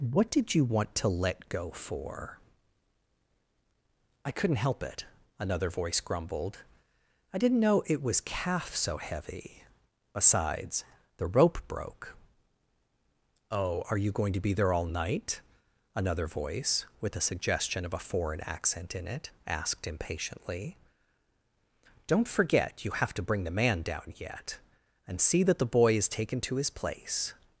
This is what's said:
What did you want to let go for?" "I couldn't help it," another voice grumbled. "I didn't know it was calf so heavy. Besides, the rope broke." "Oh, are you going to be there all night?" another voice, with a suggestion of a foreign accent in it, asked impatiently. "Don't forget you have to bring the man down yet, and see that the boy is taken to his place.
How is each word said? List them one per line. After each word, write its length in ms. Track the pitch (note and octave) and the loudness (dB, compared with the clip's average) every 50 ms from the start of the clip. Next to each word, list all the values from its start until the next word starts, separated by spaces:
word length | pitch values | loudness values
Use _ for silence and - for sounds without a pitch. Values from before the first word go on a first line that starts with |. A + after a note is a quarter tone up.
What 300 | C#3+ A#2 B2 F3 A3+ - | -2 2 2 2 2 4
did 240 | - D4+ A3+ - - | 2 0 0 4 4
you 100 | E3 C#3 | 4 4
want 300 | A#2 A2 G#2+ G#2+ - - | 4 4 2 2 0 -2
to 120 | - - | 0 0
let 400 | G#2+ F#2 F2 F#2 F#2 - - - | 2 2 2 2 0 0 -2 -8
go 220 | _ - F#2 F2 E2+ | _ -6 -4 -4 -6
for?" 720 | - - - - - D2 - - - - - - - - - _ _ _ _ _ _ _ _ _ _ _ _ _ _ _ _ _ _ _ _ _ _ _ _ _ _ _ _ _ _ _ _ _ _ _ _ | -8 -12 -8 -6 -6 -6 -6 -8 -8 -8 -10 -12 -12 -18 -20 _ _ _ _ _ _ _ _ _ _ _ _ _ _ _ _ _ _ _ _ _ _ _ _ _ _ _ _ _ _ _ _ _ _ _ _
"I 60 | C#3+ | -6
couldn't 340 | - - - F#3 D3 G#2 A#2+ | -2 0 2 2 2 2 2
help 160 | C#3 B2+ - | 0 0 0
it," 240 | - C2 - - - - - - _ _ _ | -4 -8 -8 -10 -14 -14 -20 -20 _ _ _
another 320 | - G#2+ F#2+ F#2 E2+ F#2 E2+ | -6 -2 0 0 0 0 -2
voice 300 | E2+ F#2 F2 E2+ - - | 0 -2 -2 0 -2 -4
grumbled. 640 | - - F#2+ E2+ E2 E2 E2 D2+ E2 G2 - - - - - _ _ _ _ _ _ _ _ _ _ _ | -2 -2 -4 -4 -4 -4 -4 -4 -4 -4 -6 -10 -20 -20 -20 _ _ _ _ _ _ _ _ _ _ _
"I 60 | - | -2
didn't 220 | G3 A#3 B3 B3+ A#3 | 2 4 4 6 6
know 240 | A3 G#3+ G#3 G3 - | 6 6 4 4 4
it 160 | - D#3+ C#3 | 2 0 0
was 180 | C#3+ B2 - - | 2 0 0 0
calf 560 | - - - - - F3+ F3+ F3 - - - | -2 -2 -6 -4 -2 -2 -2 -2 -4 -6 -4
so 220 | - - - D#2 | -4 -2 -2 -4
heavy. 680 | D2+ - - E2+ D2+ - - - F#2 - - - - - - - _ _ _ _ _ _ _ | -6 -6 -6 -8 -8 -8 -8 -12 -10 -12 -14 -18 -18 -20 -20 -20 _ _ _ _ _ _ _
Besides, 760 | _ G2+ - - - G2 D#2+ D2+ D2 - - - - - - - - _ _ _ _ | _ 4 6 6 6 6 2 0 -2 -4 -6 -6 -8 -8 -8 -10 -20 _ _ _ _
the 100 | - F2 | -6 -4
rope 400 | F2 F#2+ B2 D#3 E3+ - - - | 2 6 6 6 6 6 -2 -8
broke." 500 | - - - - - - - - - - - - _ _ _ _ _ _ _ _ _ _ _ _ _ _ _ _ _ _ _ _ _ _ _ _ _ | -8 -8 -8 -8 -10 -12 -12 -16 -16 -16 -18 -20 _ _ _ _ _ _ _ _ _ _ _ _ _ _ _ _ _ _ _ _ _ _ _ _ _
"Oh, 320 | A2 G2+ G2 F2+ E2+ F2 - - | -2 -2 0 0 0 -2 -2 -2
are 60 | A2+ | 0
you 140 | G#2 G2+ G#2 | 0 0 0
going 220 | G2 - G#2 G2+ F#2+ | 0 0 0 0 0
to 60 | G2 | 0
be 140 | F2+ G2+ F#2+ | 0 0 2
there 200 | G2+ G2+ F#2 F2+ | 2 2 2 2
all 140 | F2 F2 | 2 0
night?" 540 | E2 D#2+ F2 E2 F2+ C3 G#3+ - - - - - _ _ _ _ _ _ _ _ _ _ | 0 -2 -2 -2 0 -2 -2 -2 -6 -8 -8 -8 _ _ _ _ _ _ _ _ _ _
another 300 | A2 F#2+ F#2 E2+ E2+ E2 | -2 0 0 0 0 -2
voice, 640 | D#2+ - - D2 D2 E2+ A#2 C#3+ - - - - - _ - | -4 -4 -4 -4 -4 -4 -4 -2 -2 -2 -2 -4 -8 _ -6
with 160 | - G#2 - | -6 -6 -4
a 60 | F2 | -2
suggestion 640 | - - F#2+ F#2 - G#2+ F2+ D#2+ - - - F#2 F2 | -4 -2 -4 -2 0 0 0 0 0 -2 -2 -4 -4
of 80 | E2+ F2+ | -4 -6
a 60 | F2+ | -6
foreign 420 | - - - F#2 E2+ D#2 D#2 - | -6 -2 -2 0 0 -2 -4 -6
accent 540 | - - D#2+ - - - - E2+ F2+ - - | -6 -8 -8 -2 -2 -2 -2 -2 -8 -8 -8
in 120 | F2+ E2+ | -8 -6
it, 220 | E2+ A2+ D#3 - - - _ _ | -6 -8 -8 -10 -14 -18 _ _
asked 400 | - E2+ D#2 E2+ - - - - | -6 -6 -4 -2 -4 -6 -4 -6
impatiently. 920 | E2+ D#2 D2+ - - F2 E2+ - - - - - - F2 F2+ G#2 D#3+ - _ _ _ _ _ _ _ _ _ _ _ _ _ _ _ _ _ _ _ _ _ _ - - - _ | -8 -8 -8 -6 -6 -6 -6 -6 -8 -10 -10 -8 -8 -6 -6 -6 -10 -10 _ _ _ _ _ _ _ _ _ _ _ _ _ _ _ _ _ _ _ _ _ _ -20 -20 -18 _
"Don't 200 | - D#3+ G#3 A#3+ | 2 2 2 2
forget 560 | - - - F#3+ D3 - B2 C#2 - - - - | 2 2 2 2 4 4 4 4 2 -4 -6 -6
you 60 | G2+ | -4
have 240 | - - C3 - - | 0 0 -2 -2 -2
to 140 | - F2+ | -6 -2
bring 160 | - A2 G2+ F2+ | 0 0 0 0
the 80 | E2 | -2
man 320 | E2+ G2+ A#2+ B2+ G#2 E2+ D#2 | 0 2 2 2 2 0 -2
down 320 | - D#2 D2+ - - - | -4 -6 -6 -8 -12 -12
yet, 420 | - E2 - - - - - - - - _ _ _ _ _ _ _ _ | -12 -12 -10 -10 -10 -10 -10 -12 -12 -16 _ _ _ _ _ _ _ _
and 160 | - F#2+ F2 | -8 -2 0
see 220 | - - - F3 F#3+ | 2 4 4 6 6
that 160 | F#3+ F3 - | 6 6 4
the 160 | C3+ A#2 - | 2 4 6
boy 200 | A#2+ A#2 A2+ A2+ | 8 8 8 6
is 140 | G#2+ G#2 - | 4 2 0
taken 320 | - - A2 - C3 B2+ | -2 -4 -4 -2 -2 -4
to 140 | - - C3 | -2 -2 -2
his 160 | C3 C#3+ - | -2 -2 -2
place. 640 | - - - E2 - - - - - - - - - - - _ _ _ | -4 -4 -6 -4 -6 -6 -8 -6 -4 -4 -4 -6 -8 -14 -20 _ _ _